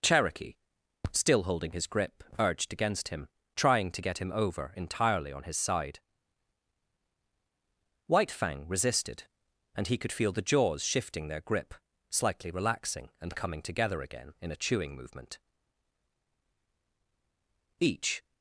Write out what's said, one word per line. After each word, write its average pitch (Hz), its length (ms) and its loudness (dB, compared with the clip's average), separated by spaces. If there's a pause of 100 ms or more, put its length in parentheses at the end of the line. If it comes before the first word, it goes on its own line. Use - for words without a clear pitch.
Cherokee - 540 2 (580)
still 117 300 6
holding 82 300 -2
his 87 140 -4
grip, - 360 -2 (160)
urged - 320 0
against 104 380 -2
him, 73 180 -8 (300)
trying 113 340 4
to - 100 -8
get 90 180 -2
him 92 120 -2
over 92 440 -2
entirely 87 580 0
on 69 100 -10
his 82 140 -6
side. 78 420 -2 (2000)
White 190 240 6
Fang 73 380 -4
resisted, - 560 0 (520)
and 101 120 -2
he 117 100 2
could - 140 -4
feel 104 220 2
the 104 100 -2
jaws 98 400 2
shifting - 440 -2
their 76 140 -4
grip, - 320 -2 (380)
slightly 95 400 0
relaxing 95 580 -2 (100)
and 82 160 -6
coming 80 280 -4
together 92 400 -2
again 64 380 -12
in 85 100 -6
a 73 60 -6
chewing 71 400 -2
movement. 62 420 -14 (2500)
Each - 420 2 (200)